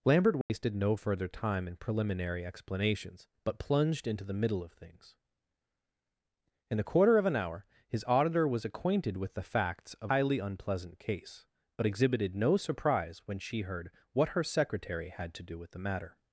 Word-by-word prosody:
Lambert 175 - +7
wasted 115 -3 -2
no 100 +2 +2
further 100 -2 -2
time 95 -1 -2
in 85 - -9
preliminary 90 -3 -2
explanations, 95 +1 -3 0.2
but - - -3
plunged 150 0 +2
into 105 -3 -3
the 100 0 -6
middle 100 -2 0
of 85 - -16
things. - - -22 1.6
In 110 - +1
a - - +1
quarter 200 - +7
of 210 - +4
an 195 - +3
hour 85 +3 -3 0.2
his 115 -3 -4
auditor 155 +6 +5
was 120 -5 -1
acquainted 175 - 0
with 95 0 -6
the - - -5
facts - - -2
of - - -6
highly 135 0 +3
unpleasant 95 -3 -5
case, - - -7 0.3
but 115 - +1
exhibited 105 -3 +2
no 120 - +5
surprise 135 - 0
when 100 -2 -5
she 110 +3 -4
heard 90 -3 -7 0.2
what - - +3
her - - +1
secretary 85 +1 -1
had 85 -2 -8
to 90 - -11
do 85 -1 -10
with 85 0 -13
the 90 - -14
matter. 95 -1 -5
105 Hz, 175 wpm, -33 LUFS, 90-130 Hz, 1.6 s, Lambert